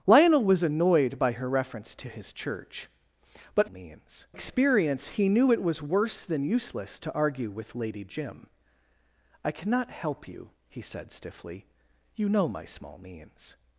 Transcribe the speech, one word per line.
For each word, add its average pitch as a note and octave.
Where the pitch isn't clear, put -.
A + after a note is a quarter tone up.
Lionel D4
was F#3+
annoyed D3+
by B2+
her B2+
reference C3
to -
his -
church, -
but G#3
means F3+
experience G#3
he G3
knew B3
it A3+
was E3
worse F#3+
than C#3+
useless D3
to D#3
argue C3+
with G#2+
Lady G#2+
Jim. A#2
"I D#3
cannot B3
help -
you," F2+
he -
said -
stiffly; F2
"you G#3
know G3+
my F2
small D2+
means." -